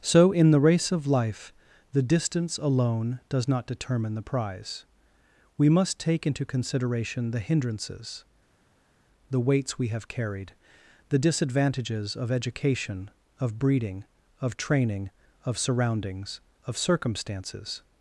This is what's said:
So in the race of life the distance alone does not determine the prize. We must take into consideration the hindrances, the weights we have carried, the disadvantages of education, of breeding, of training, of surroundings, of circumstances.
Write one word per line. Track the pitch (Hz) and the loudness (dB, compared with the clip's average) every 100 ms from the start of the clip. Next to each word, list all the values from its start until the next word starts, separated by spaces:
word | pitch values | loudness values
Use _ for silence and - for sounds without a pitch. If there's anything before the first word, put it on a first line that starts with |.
So | - 170 180 | 6 6 8
in | 170 160 | 8 8
the | 147 | 8
race | 151 170 - | 6 4 0
of | 175 | -2
life | 143 131 113 104 - _ _ _ _ | 2 2 0 -4 -14 _ _ _ _
the | 139 | 0
distance | 123 165 - 170 170 - | 2 2 2 -4 -4 -2
alone | 147 127 120 113 113 127 _ | 0 2 2 0 -2 -4 _
does | 135 120 | -2 0
not | 127 - | -2 -2
determine | 123 - 123 110 | -10 -2 -2 -2
the | 110 | -4
prize. | 104 131 104 95 104 - _ _ _ _ _ _ _ - | -4 -4 -4 -8 -12 -14 _ _ _ _ _ _ _ 2
We | 147 | 4
must | 170 190 - | 6 2 -2
take | 165 165 | -2 0
into | 156 131 | -2 -4
consideration | 139 131 123 135 123 120 110 - 117 | -4 -4 -2 -2 -2 -2 -4 -4 -4
the | 113 | -4
hindrances, | 101 160 123 110 - 95 113 - _ _ _ _ _ _ _ _ _ _ _ | 0 0 0 -6 -10 -12 -14 -16 _ _ _ _ _ _ _ _ _ _ _
the | 131 | 0
weights | 120 139 - - | 2 2 0 -6
we | 120 | -4
have | 113 - | -4 -8
carried, | - 110 98 98 _ _ - _ _ _ | -6 -6 -6 -12 _ _ -20 _ _ _
the | 143 | 2
disadvantages | 147 151 147 123 139 127 117 110 104 - | 2 2 0 2 0 0 -4 -4 -6 -4
of | 117 | -2
education, | 127 120 - 143 123 - 95 98 _ _ _ | -2 -2 -2 0 0 -4 -8 -10 _ _ _
of | 127 107 | -4 0
breeding, | 139 135 110 95 - _ _ _ | 2 2 0 -8 -14 _ _ _
of | 131 - | -6 -4
training, | - 143 120 98 98 _ _ _ | 0 2 2 -2 -8 _ _ _
of | - 113 | -6 -4
surroundings, | - 123 120 110 98 92 98 - _ _ - | -2 0 0 -2 -4 -10 -12 -14 _ _ -10
of | 117 | -4
circumstances. | - 170 123 104 - 98 90 101 104 - _ _ | 0 0 0 -4 -6 -8 -8 -12 -12 -14 _ _